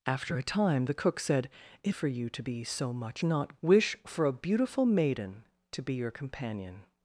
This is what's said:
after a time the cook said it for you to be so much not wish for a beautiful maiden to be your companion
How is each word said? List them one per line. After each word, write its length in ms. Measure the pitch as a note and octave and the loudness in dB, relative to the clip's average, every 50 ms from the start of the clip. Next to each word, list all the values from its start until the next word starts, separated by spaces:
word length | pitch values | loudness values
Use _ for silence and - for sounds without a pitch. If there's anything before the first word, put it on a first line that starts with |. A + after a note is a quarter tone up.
| _ | _
after 320 | C3 C3 C3 - - - | -2 -2 -2 -4 -4 -4
a 60 | B2 - | -4 -4
time 420 | - - G3+ G#3 F#3+ D3 C3 B2+ | -2 0 2 4 4 4 2 2
the 80 | C3 C#3+ | 0 -2
cook 260 | - - F3+ E3 - | 0 0 0 0 0
said 300 | - - D3+ C3 B2 - - - - - - _ - | -2 0 2 0 0 -2 -12 -20 -20 -20 -20 _ -4
it 120 | G3+ F#3+ | -4 -2
for 140 | - - | 0 -2
you 220 | C#3+ B2+ A#2+ A#2+ A#2+ | -2 -2 -2 -4 -4
to 140 | - - | -6 -8
be 240 | A#2 B2+ B2 A#2 A#2 | -6 -6 -6 -6 -6
so 280 | - - - C#3 B2 | -8 -6 -4 -4 -4
much 300 | A#2+ B2 A#2 A2 - - F3 | -4 -4 -6 -6 -4 -2 0
not 360 | E3 D#3+ D3 C#3 - - _ | 2 2 2 0 -4 -8 _
wish 360 | - D#3+ F#3+ G#3+ A3 - - - _ | 4 6 8 8 6 4 -4 -8 _
for 200 | - - - D#3 | -10 0 2 2
a 80 | C#3+ | 2
beautiful 520 | C3 A#2+ - E3+ G#3 A3+ C4 B3 - C4 C4 | 2 0 -2 0 2 2 2 0 2 2 4
maiden 600 | A#3+ G#3+ F#3 D#3+ C#3+ B2+ A#2+ G#2 F#2+ F#2+ A2 - _ _ _ _ _ | 4 6 4 4 4 2 0 -4 -8 -10 -14 -18 _ _ _ _ _
to 100 | - - | -10 -8
be 140 | C3 - C3 | -4 -4 -4
your 160 | B2 A#2+ A#2 | -2 -4 -6
companion 720 | - - C#3+ B2+ - - C3 A2+ G#2+ G2+ F#2+ F2+ F#2 G2 G2 _ _ _ | -6 -8 -10 -10 -8 -6 -6 -6 -4 -6 -8 -10 -12 -16 -18 _ _ _